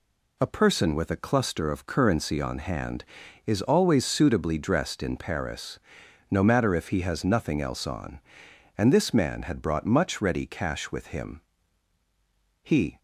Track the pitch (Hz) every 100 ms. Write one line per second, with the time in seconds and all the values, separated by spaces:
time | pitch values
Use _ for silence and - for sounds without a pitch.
0 | _ _ _ _ 131 - 214 - 90 76
1 | 82 80 - 139 123 - 78 73 - -
2 | 120 78 - 73 67 65 80 80 62 62
3 | - - - - - 101 - 156 185 139
4 | - - 151 110 80 80 73 85 67 -
5 | 64 64 - 76 62 58 - - _ -
6 | - _ _ 98 101 123 117 85 - 98
7 | 87 80 92 113 - 73 67 62 76 57
8 | 50 69 _ - - - _ - 110 202
9 | - 120 78 57 - 69 80 76 - 131
10 | 185 - 95 71 67 - 87 71 - 64
11 | - 76 53 69 _ _ _ _ _ _
12 | _ _ _ _ _ _ - 151 76 -